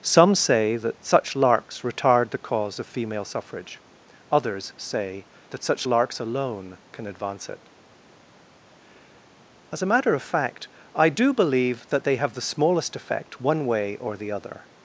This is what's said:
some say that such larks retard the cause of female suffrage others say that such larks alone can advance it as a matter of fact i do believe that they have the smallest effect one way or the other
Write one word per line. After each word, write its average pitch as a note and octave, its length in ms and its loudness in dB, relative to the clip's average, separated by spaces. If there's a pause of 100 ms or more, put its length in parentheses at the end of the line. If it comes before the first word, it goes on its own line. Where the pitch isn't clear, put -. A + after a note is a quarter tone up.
some F3+ 320 6
say A2+ 440 2
that A2+ 280 -6
such - 300 2
larks C3+ 460 2
retard A#2+ 500 2
the C3+ 60 -6
cause G#2 420 -4
of A2 80 -10
female G#2+ 380 -6
suffrage - 540 -10 (520)
others A#2 440 -2
say G2 500 -6 (260)
that - 120 -10
such - 240 -2
larks A#2+ 340 0
alone A2+ 580 -6 (140)
can A#2 140 -14
advance G2 440 -10
it - 100 -12 (2000)
as D#3 100 -8
a F#3 40 -2
matter A3 280 2
of C#3 100 -2
fact - 440 -2 (280)
i D#3+ 140 4
do A#3+ 240 2
believe C3 560 2
that C#3+ 160 0
they C3+ 140 2
have B2+ 180 -2
the B2 80 -10
smallest - 540 0
effect - 440 -6
one D3 260 0
way G#2 340 0
or A2 160 -6
the G#2 160 -8
other - 300 -10 (220)